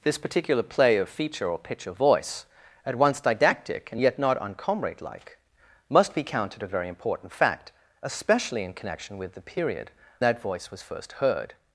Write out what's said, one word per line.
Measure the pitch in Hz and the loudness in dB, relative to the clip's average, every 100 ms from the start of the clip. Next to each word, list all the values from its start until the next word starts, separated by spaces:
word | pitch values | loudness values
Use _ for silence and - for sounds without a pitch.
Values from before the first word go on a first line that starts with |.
This | 151 - | 0 -2
particular | - 175 156 127 | -2 -2 0 0
play | - - 127 107 | 0 4 6 6
of | 90 | 0
feature | - 151 - 92 | -4 -6 -2 -4
or | 85 | -4
pitch | - - | -6 -10
of | 98 | -10
voice, | 92 143 101 - - - _ - _ | 2 4 4 2 -12 -14 _ -20 _
at | 135 | -8
once | 120 143 135 | 2 2 4
didactic | 131 110 151 262 - - - | 0 4 4 4 0 -2 0
and | 117 | 2
yet | 127 131 | 2 2
not | 135 131 | 0 0
uncomrade | 101 95 - 208 110 - | -4 -6 -4 -2 -4 -6
like, | 76 - - - _ _ _ _ _ | -14 -14 -18 -20 _ _ _ _ _
must | 156 196 | 4 4
be | - | -2
counted | 143 131 98 - | -2 -2 -4 -6
a | 98 | -4
very | 95 90 | -2 -4
important | 87 113 87 87 | -4 -4 -4 -8
fact, | - 135 76 - _ _ _ | 2 2 2 -12 _ _ _
especially | 139 - - 226 - 117 | -10 -6 2 2 2 -4
in | 92 | -6
connection | 90 104 80 - 98 | -8 -8 -8 -10 -10
with | 92 | -10
the | - | -10
period | - - 160 90 - _ - _ | -10 -6 -4 -6 -10 _ -20 _
that | 120 113 | 0 0
voice | 101 90 - | -4 -6 -8
was | 98 | -16
first | - - - | -12 -14 -14
heard. | - 135 85 - - _ | -2 0 0 -6 -16 _